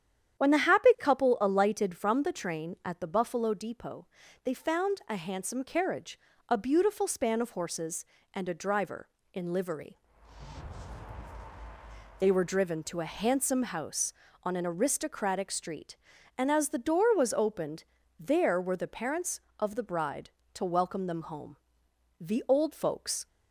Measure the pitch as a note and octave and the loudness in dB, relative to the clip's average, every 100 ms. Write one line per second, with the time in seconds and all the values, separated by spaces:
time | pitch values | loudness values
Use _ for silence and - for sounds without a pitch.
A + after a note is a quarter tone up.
0 | _ _ _ _ C#4 D4 C#4 G4+ B4+ - | _ _ _ _ 6 6 6 8 8 6
1 | - C4 C4 B3 G3+ G3 G3+ G#3+ G3 F3 | 4 4 4 4 4 4 4 2 -2 0
2 | G3+ B3+ D4 - F#3+ D#3+ E3 F#3+ F#3 E3+ | 0 2 0 -2 -4 -4 -6 -8 -8 -6
3 | E3+ F#3+ A#3 A#3+ A3+ G#3 A3 A#3 D3+ - | 0 0 0 0 -2 -2 -6 -8 -12 -12
4 | - _ - - - B3+ - E4 G4+ G4+ | -16 _ -20 -8 -6 -4 -2 0 0 -2
5 | - G#3 E3 F#3+ - B3 C4+ D#4+ F#4 D3+ | -4 -6 -4 -6 -6 -8 -4 -2 -2 -4
6 | - - _ _ _ A#3+ B3 D#4 G4+ - | -8 -20 _ _ _ -2 2 4 4 2
7 | G4 - A#3 A3+ A#3 F#3+ E3+ - D#3+ - | -4 0 0 0 -2 -4 -6 -6 -6 -8
8 | - _ _ G3 F3+ D#3+ F#3+ G3+ F#3 - | -12 _ _ -6 -6 -4 -2 0 -2 -8
9 | - _ _ G3 F3 F3 F3+ D3+ - - | -14 _ _ -8 -2 -2 -2 -6 -10 -20
10 | _ _ - - - - - - - - | _ _ -20 -18 -16 -14 -12 -12 -14 -14
11 | - - - - - - - - - - | -12 -14 -14 -14 -16 -16 -18 -18 -18 -18
12 | - - F#3+ F#3 F3 F#3+ F#3 D#3+ D#3 E3+ | -20 0 2 2 2 0 -2 -4 -6 -8
13 | D#3+ - G#3+ C4+ - C4 A#3 E3+ C3 - | -8 -2 0 2 2 0 -2 -6 -6 -4
14 | - _ - _ F3+ F3+ F3 E3+ C#4 - | -6 _ -20 _ -4 -2 -2 0 0 0
15 | D#4 - G3+ F#3+ G3 - - D3+ - - | -4 -2 -2 0 -4 -6 -8 -10 -12 -20
16 | _ - - - C4 D4+ D4 D4 C4+ E4 | _ -20 -16 -2 2 2 2 -2 0 4
17 | A4+ G4+ A#3+ - A3 G#3+ D3+ D#3+ _ _ | 6 4 4 2 0 0 -6 -8 _ _
18 | _ _ D#3+ D#4+ D4 F3+ F#3 F#3 E3+ - | _ _ 0 4 4 2 0 -4 -4 -4
19 | A#3+ D#4+ F4 - _ - G#3 G#3 G#3 F3 | -4 -2 -4 -8 _ -4 -4 -4 -4 -2
20 | D3+ C3+ - _ _ - F#3 E3+ F3+ G3+ | -2 -4 -14 _ _ -6 0 2 2 -2
21 | F#3 E3 D#3 D3+ B2 - _ _ _ _ | -4 -6 -8 -12 -12 -18 _ _ _ _
22 | _ _ E3 A3 - C4+ D#4 - E3 - | _ _ -4 -2 4 4 4 0 -2 -2
23 | - - - _ _ | -6 -6 -8 _ _